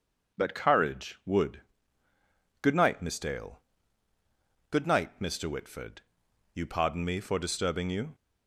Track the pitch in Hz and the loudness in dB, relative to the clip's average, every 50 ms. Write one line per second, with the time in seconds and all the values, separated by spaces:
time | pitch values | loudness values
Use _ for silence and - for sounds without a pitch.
0 | _ _ _ _ _ _ _ - 98 92 - - - 147 147 107 82 71 67 65 | _ _ _ _ _ _ _ -2 -2 -2 -2 2 4 6 6 6 6 2 0 -8
1 | - - - _ _ 92 95 101 80 65 - - _ _ _ _ _ _ _ _ | -12 -14 -16 _ _ 2 4 4 4 2 -2 -14 _ _ _ _ _ _ _ _
2 | _ _ _ _ _ _ _ _ _ _ _ _ - 139 139 175 170 120 - - | _ _ _ _ _ _ _ _ _ _ _ _ 0 2 4 4 4 4 2 -2
3 | 90 82 - - - 78 67 60 53 50 - _ _ _ _ _ _ _ _ _ | -6 -6 -6 -4 -6 -6 -6 -6 -8 -14 -18 _ _ _ _ _ _ _ _ _
4 | _ _ _ _ _ _ _ _ _ _ _ _ _ _ - 147 143 170 165 110 | _ _ _ _ _ _ _ _ _ _ _ _ _ _ -2 -2 2 4 2 2
5 | 82 - - - 101 85 - - - 82 71 67 - - - - 62 55 57 - | 2 -2 -8 -6 -4 -4 -4 -4 -4 -4 -4 -6 -8 -10 -12 -12 -12 -12 -14 -20
6 | _ _ _ _ _ _ _ _ _ _ _ 85 85 78 - 87 80 80 78 87 | _ _ _ _ _ _ _ _ _ _ _ -8 -8 -4 0 0 0 2 0 -2
7 | 87 87 90 95 - - 98 90 82 85 - - 98 90 80 90 87 90 92 98 | -2 -2 -4 -4 -4 -4 -4 -2 -2 -4 -4 -2 -2 -2 0 -2 -2 -2 -4 -4
8 | 123 156 151 _ _ _ _ _ _ | -6 -8 -12 _ _ _ _ _ _